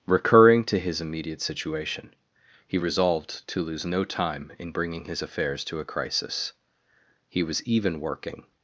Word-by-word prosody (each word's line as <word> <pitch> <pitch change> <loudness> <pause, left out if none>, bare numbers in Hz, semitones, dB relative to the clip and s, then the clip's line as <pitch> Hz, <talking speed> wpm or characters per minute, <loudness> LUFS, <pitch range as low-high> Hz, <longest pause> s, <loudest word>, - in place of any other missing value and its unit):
Recurring 115 +5 +9
to 100 -3 +1
his 90 -3 -3
immediate 80 -1 -7
situation, 75 - -4 0.6
he 95 - -1
resolved 85 -2 0
to - - -3
lose 80 0 -5
no 90 +2 0
time 75 -2 -4
in 85 -1 -10
bringing 85 0 -4
his - - -5
affairs 70 0 -3
to - - -6
a - - -6
crisis. - - -2 0.8
He 90 - 0
was 80 -2 -2
even 105 -9 0
working 80 - -7
85 Hz, 155 wpm, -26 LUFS, 80-95 Hz, 0.8 s, Recurring